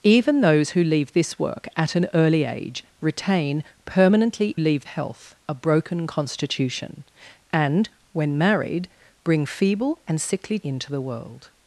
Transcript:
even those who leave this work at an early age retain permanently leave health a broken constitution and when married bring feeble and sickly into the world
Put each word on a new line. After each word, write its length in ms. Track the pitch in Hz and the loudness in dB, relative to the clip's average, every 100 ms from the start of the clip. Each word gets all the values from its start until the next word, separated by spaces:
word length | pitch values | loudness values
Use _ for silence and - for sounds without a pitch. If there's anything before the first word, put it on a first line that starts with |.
even 380 | 208 233 240 285 | 6 6 4 4
those 300 | 196 151 147 | 4 4 2
who 120 | 180 | 0
leave 300 | 165 156 143 | 2 2 2
this 240 | 175 165 - | 0 0 -4
work 300 | 156 - - - | -6 -6 -8 -4
at 160 | 160 | 0
an 140 | 175 175 | 0 0
early 280 | 170 160 160 | 2 2 2
age 400 | 131 120 - 127 _ _ | -2 -6 -10 -12 _ _
retain 640 | 156 - - 190 143 151 - _ | -6 -4 -2 0 0 -4 -6 _
permanently 680 | - 190 185 214 226 - 208 - | -4 4 6 6 2 0 -4 0
leave 300 | 156 147 | 0 0
health 500 | - - 135 - - _ - | -4 -8 -8 -10 -20 _ -10
a 60 | |
broken 520 | 139 165 156 - 175 165 | -4 2 2 2 -6 -4
constitution 960 | - 139 - 147 - 131 - - - - _ - - _ | -4 -6 -6 -6 -2 -2 -4 -12 -14 -20 _ -20 -20 _
and 360 | 165 143 165 220 _ _ | 0 2 2 0 _ _
when 240 | 160 151 143 | -4 -2 2
married 500 | 180 202 - 160 180 _ _ _ | 2 2 0 -6 -6 _ _ _
bring 200 | 170 156 | 0 0
feeble 540 | 143 - 196 202 269 330 - | 0 0 0 2 -2 -4 -4
and 140 | 156 | -4
sickly 380 | - 190 - 214 | -2 -6 -4 -6
into 260 | 147 131 - | -4 -8 -6
the 120 | 143 | -6
world 480 | 131 117 107 123 - _ | -6 -10 -12 -18 -20 _